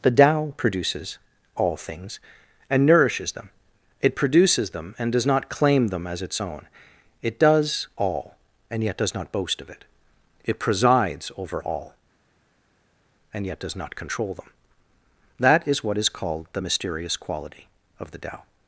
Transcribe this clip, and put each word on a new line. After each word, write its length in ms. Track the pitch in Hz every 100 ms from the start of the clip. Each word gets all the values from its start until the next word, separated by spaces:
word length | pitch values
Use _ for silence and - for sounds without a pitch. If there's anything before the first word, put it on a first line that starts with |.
(The 80 | 131
Tao) 400 | 120 143 156 151 -
produces 600 | 117 92 85 78 85 - _ _ _
(all 220 | - 92 78
things) 420 | - 82 95 - - - _ _ _
and 160 | 135 143
nourishes 460 | 165 131 - 92
them; 180 | - - _ _ _ _ _
it 140 | 135
produces 560 | - 135 151 185 - 101
them 240 | 82 82 113
and 140 | 117
does 160 | 120 123
not 200 | 135 -
claim 420 | - 147 139 113
them 180 | 90 87
as 160 | 87
its 180 | 92 -
own; 300 | 95 76 - - - _ _ _
it 160 | 117 -
does 520 | 156 156 151 - - -
all, 400 | 101 78 - _ _ _ _
and 120 | 113
yet 140 | 110 -
does 180 | 107
not 200 | 98 85
boast 260 | 104 90 -
of 100 | -
it; 140 | - - _ _ _ _ _
it 160 | - 110
presides 720 | - 98 120 127 95 76 - -
over 280 | 90 80
all, 320 | - 78 71 _ _ _ _ _ _ _ _ _ _ _ _ _ _
and 140 | 104 95
yet 140 | 87
does 160 | 90 95
not 180 | 80
control 400 | - 78 - 101
them. 160 | 90 - _ _ _ _ _ _ _ _ -
That 300 | 123 160 151
is 160 | 139
what 120 | 110 104
is 120 | 107
called 400 | - 90 80 80
'The 80 | -
mysterious 580 | 90 - 92 80 85 -
Quality' 500 | - 80 73 - _ _ _ _
(of 120 | -
the 80 | -
Tao). 260 | - - - _